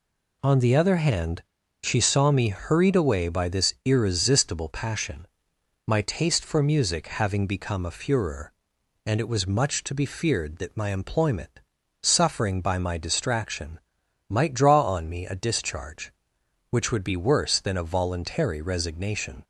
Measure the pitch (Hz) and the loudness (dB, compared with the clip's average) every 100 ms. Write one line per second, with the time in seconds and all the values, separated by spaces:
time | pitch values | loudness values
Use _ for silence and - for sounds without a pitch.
0 | _ _ _ _ 139 135 120 135 180 180 | _ _ _ _ 4 4 6 4 4 4
1 | 151 98 82 87 _ _ _ _ - 127 | 2 2 -2 -6 _ _ _ _ -2 2
2 | - 143 143 139 117 98 - 156 190 190 | 2 4 4 4 2 -2 0 4 4 4
3 | 147 98 85 90 90 95 - - 131 131 | 2 2 0 -2 -2 0 -2 -2 2 2
4 | 104 87 98 139 - 82 80 - 110 110 | 2 0 2 2 2 -6 -8 -6 -6 -6
5 | - 76 85 _ _ _ _ _ - 107 | -6 -10 -16 _ _ _ _ _ 0 0
6 | 101 - 165 - - 156 143 151 104 82 | 0 -2 0 0 0 0 2 2 0 -2
7 | - - 107 101 98 98 - 101 87 - | -8 -2 0 0 0 -2 -4 -4 -4 -8
8 | - 135 90 - 78 _ _ _ _ _ | -2 0 0 -6 -14 _ _ _ _ _
9 | 107 110 117 113 92 101 143 - - 139 | -2 -2 0 -2 0 0 0 -2 -6 -4
10 | 139 - 165 107 78 85 90 - 104 98 | -4 -2 0 0 -2 -8 -8 -4 -4 -4
11 | - - 160 98 - - _ _ _ _ | -2 0 2 0 -6 -20 _ _ _ _
12 | - - 170 - 107 95 92 92 90 85 | 0 2 2 2 -2 0 0 0 -2 -4
13 | 80 - 135 117 104 - 80 80 _ _ | -4 -4 -2 -2 -4 -8 -10 -14 _ _
14 | _ _ _ 104 156 127 143 147 123 92 | _ _ _ 0 0 4 6 6 4 -2
15 | 82 87 92 95 - - - - 71 - | -4 -6 -6 -4 -2 -2 -4 -8 -12 -14
16 | - _ _ _ _ _ _ 120 - 113 | -16 _ _ _ _ _ _ -2 0 -2
17 | 95 90 98 143 76 - 104 92 82 92 | -2 -2 2 2 2 -2 0 -2 -2 -2
18 | 90 87 85 - 139 76 82 90 85 80 | 0 -2 -4 -2 -2 -2 -4 -2 -4 -4
19 | 101 104 - 69 | -4 -4 -8 -12